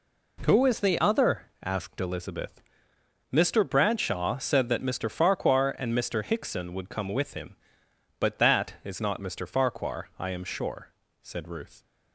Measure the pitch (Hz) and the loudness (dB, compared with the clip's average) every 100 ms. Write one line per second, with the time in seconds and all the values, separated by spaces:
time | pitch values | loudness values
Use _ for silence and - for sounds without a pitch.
0 | _ _ _ - - 208 262 226 196 180 | _ _ _ -4 4 4 4 2 0 2
1 | 170 220 220 123 - _ 92 95 - - | 2 4 2 0 -8 _ -4 -2 -4 -6
2 | 90 90 98 85 80 - _ _ _ _ | -4 -2 -4 -6 -8 -12 _ _ _ _
3 | _ _ _ 139 175 226 165 135 180 240 | _ _ _ 2 4 2 4 4 4 2
4 | - 90 90 127 - 139 120 120 127 - | -2 0 0 -2 2 2 2 0 -2 -2
5 | 113 - 170 190 160 131 135 - 120 117 | -6 2 2 4 4 4 2 -2 -2 0
6 | - 110 - 113 - 98 87 92 92 - | 0 -4 -2 -2 -2 -6 -4 -6 -4 -6
7 | 98 110 143 - 73 - _ _ _ _ | -2 -2 -4 -6 -12 -16 _ _ _ _
8 | _ _ 107 - 127 120 - - 104 92 | _ _ -2 4 4 4 -2 -8 -10 -4
9 | 107 98 95 - 87 131 131 - 71 65 | -2 -2 -6 -6 -4 0 0 0 -6 -6
10 | - - 92 90 90 - 107 - - _ | -10 -6 -4 -4 -6 -6 -6 -6 -16 _
11 | _ _ - 90 82 82 67 - _ _ | _ _ -10 -10 -6 -10 -10 -18 _ _
12 | _ | _